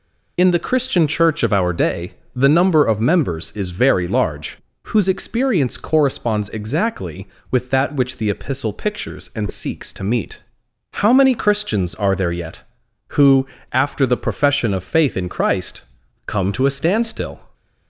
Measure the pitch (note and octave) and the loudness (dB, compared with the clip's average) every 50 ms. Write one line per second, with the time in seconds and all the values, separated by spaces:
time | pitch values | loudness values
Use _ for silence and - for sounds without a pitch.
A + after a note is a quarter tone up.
0 | _ _ _ _ _ _ _ - F#3 F#3 F3+ - - - B3 B3+ - - - F3+ | _ _ _ _ _ _ _ 2 4 4 4 2 0 0 0 0 0 2 2 2
1 | D#3+ C#3+ - - E3 E3 C#3+ - - G#2 G#2 G2 F2+ F2+ F2+ E2+ C#3+ E3 - F#2 | 2 2 2 2 2 2 4 2 0 2 2 2 2 0 0 0 0 -2 -2 -4
2 | E2+ F#2 - _ _ - - B2 C3 C#3 D3+ E3+ F#3 F#3+ E3 D#3 C3 A2+ A2 G2+ | -8 -10 -12 _ _ -12 -2 2 4 4 4 4 4 4 4 4 4 2 2 2
3 | A2 C3+ F3 F3+ C3+ G2 E2 D#2+ - - - G#2 G2 F2+ F2 F2+ B2+ C3+ A2+ F#2 | 2 2 2 2 2 0 -2 -4 -6 -6 -4 -4 -4 -4 0 2 2 2 2 2
4 | F2 F2 G2+ C3 A#2 E2 D2+ D2 D2 - - - _ _ _ _ _ - - G#3+ | 0 0 0 0 0 0 -2 -8 -10 -12 -14 -16 _ _ _ _ _ -2 0 0
5 | F3 F#3+ F#3 F#3+ - - - A3+ C4 C4+ A#3 E3+ C3 B2 - - - - D#3 D#3 | 2 2 0 -2 -4 -4 -2 -2 0 2 2 0 0 -2 -4 -8 -4 0 2 2
6 | D3 C3+ - - - A#2 A2 G#2 G#2 - - G#2+ G#2+ G#2+ B2+ E3 G#3 A#3 A3+ - | 2 2 0 -2 -2 -2 0 0 -2 -2 -6 -6 -4 -2 -2 -2 -2 -2 -4 -6
7 | F#2+ E2+ D2 F2+ G#2 - _ - _ _ - B2 - - - C3 C#3 - D3+ C#3 | -8 -8 -8 -8 -12 -14 _ -20 _ _ -2 -2 -2 0 -2 0 0 -2 0 -2
8 | B2 A#2+ - - A2 G#2 F#2+ - - - C3+ - - A2 F#2+ - - - - - | -2 -2 -2 -2 -2 -2 -2 -2 -4 -6 -6 -2 -4 -4 -4 -2 -4 -4 -4 -4
9 | - E2+ E2 D2+ - - - A#2 G#2 G2+ - - - C#3 F#2+ - - - - - | -10 -10 -10 -10 -12 -10 -6 -4 -4 -2 -2 -2 -2 -4 -6 -6 -8 -8 -6 -4
10 | G2 G2+ A#2+ A#2 E2+ - - - _ _ _ _ _ _ _ _ _ _ - - | -2 -2 -2 -2 -2 -6 -12 -18 _ _ _ _ _ _ _ _ _ _ -4 0
11 | - A3 B3+ C4 C4+ C4+ B3 - - G#3 G#3 - - - A2 G2+ F#2 E2+ - - | 2 4 6 6 4 4 0 0 0 0 0 0 -2 -2 0 0 0 -2 -2 0
12 | G#2 G2 G2 F#2 F#2+ F2 F2 E2+ E2+ D#2+ - - - _ _ _ _ _ _ _ | 0 0 2 0 0 -2 -2 -4 -6 -8 -10 -14 -20 _ _ _ _ _ _ _
13 | _ _ - - C#3+ C#3 C3+ C3+ C3+ - - - - _ - B2+ C#3+ C#3 - - | _ _ 2 4 6 6 6 4 2 -2 -12 -20 -16 _ -2 -2 -2 -2 0 -2
14 | C3+ A#2+ A2 - - A2+ G#2 - - C#3+ C#3 - - A2 G2 F#2+ - - - D#3+ | 0 0 0 0 0 -4 -2 0 0 0 0 0 -2 0 -2 -2 -4 0 0 2
15 | D#3+ B2 - F#2+ F2+ F2 - - G3+ G#3+ C3+ F#2 - - - - - _ - _ | 2 2 0 -2 -4 -4 -4 -2 -2 -2 -2 -2 -4 -6 -8 -10 -20 _ -20 _
16 | _ _ _ _ _ - - G#2 F#2 F#2+ G2 - B2+ C#3 C3+ - - E3 G3 A3+ | _ _ _ _ _ -4 -2 0 0 0 0 0 0 0 0 0 0 0 2 2
17 | A#3 - - - E2+ D2 C#2+ - - - _ _ _ _ _ _ _ | 0 -2 -2 -6 -6 -6 -8 -14 -18 -20 _ _ _ _ _ _ _